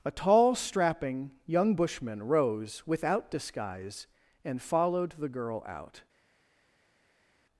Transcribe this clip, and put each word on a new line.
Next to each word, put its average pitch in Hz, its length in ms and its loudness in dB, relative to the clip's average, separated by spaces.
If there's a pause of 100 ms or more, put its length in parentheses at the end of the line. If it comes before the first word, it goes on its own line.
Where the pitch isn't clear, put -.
A 147 60 -4
tall, 226 460 6
strapping 143 800 -2 (100)
young 185 300 4
Bushman 127 500 -2
rose, 110 640 0
without 160 440 0
disguise, 101 760 -8 (380)
and 127 160 -4
followed 175 580 0
the 151 80 -4
girl 120 400 -6
out. 76 360 -12 (1600)